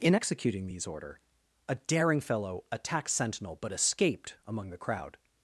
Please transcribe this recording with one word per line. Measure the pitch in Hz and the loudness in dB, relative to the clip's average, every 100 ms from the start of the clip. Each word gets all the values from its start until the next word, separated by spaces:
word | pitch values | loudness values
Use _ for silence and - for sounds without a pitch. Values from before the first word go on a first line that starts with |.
In | 170 | 6
executing | 175 - 147 120 98 92 | 6 4 0 0 0 -6
these | 90 - | -6 -6
order | 78 73 - _ _ _ _ - | -6 -10 -14 _ _ _ _ -6
a | 135 | -4
daring | - 165 165 151 | 0 2 4 4
fellow | - 113 98 90 _ | 2 -2 0 -6 _
attacked | 123 - 160 - | -8 -2 -2 0
sentinel | - 117 - 95 80 | 0 0 -2 -8 -6
but | 110 | -6
escaped | 95 - - 185 104 - - | 0 0 4 2 2 -8 -16
among | - 110 95 | -6 -6 -6
the | 90 | -6
crowd. | - 98 73 - _ _ | -4 -4 -6 -14 _ _